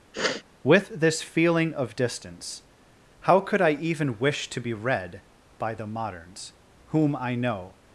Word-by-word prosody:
With 180 +9 +6
this 160 -6 +1
feeling 165 -1 +2
of 125 -6 -5
distance 100 -8 -5 0.6
how 175 +4 +6
could 200 -1 +1
I 160 - +6
even 155 -8 -2
wish 140 +2 0
to 130 - -5
be 120 -1 -5
read 100 -5 -3 0.3
by 110 0 -4
the" 110 -1 -10
moderns" 100 -5 -9 0.4
whom 150 -2 +2
I 125 -3 -4
know 105 -7 -4
125 Hz, 145 wpm, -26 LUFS, 110-160 Hz, 0.6 s, With